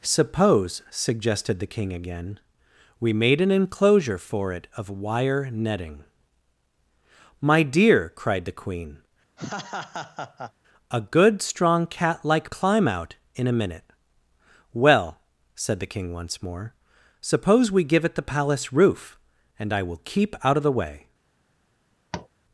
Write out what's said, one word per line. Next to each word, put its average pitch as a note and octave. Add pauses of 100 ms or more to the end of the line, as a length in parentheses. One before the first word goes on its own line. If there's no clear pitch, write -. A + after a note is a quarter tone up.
"Suppose," D3
suggested A2
the G2
King F#2+
again, F2 (600)
"we A#2
made A#2
an F#3+
enclosure F#3+
for G2
it F2 (100)
of G2
wire B2
netting." F#2+ (1400)
"My D3+
dear," C#3+
cried F#2+
the F2+
Queen, E2+ (1900)
"a A#2+
good F#3+
strong E3+
cat E3
like D#3
climb G3
out F2+ (180)
in B2+
a B2
minute." F2 (880)
"Well," A#2 (360)
said G2+
the F#2+
King F#2
once E2+
more, F#2 (460)
"suppose G#3
we F#3+
give D#3
it E3
the -
palace C#3+
roof, D3+ (400)
and G#2
I G2+
will F2
keep G#3
out C3+
of D3
the D3
way." D#2+ (1500)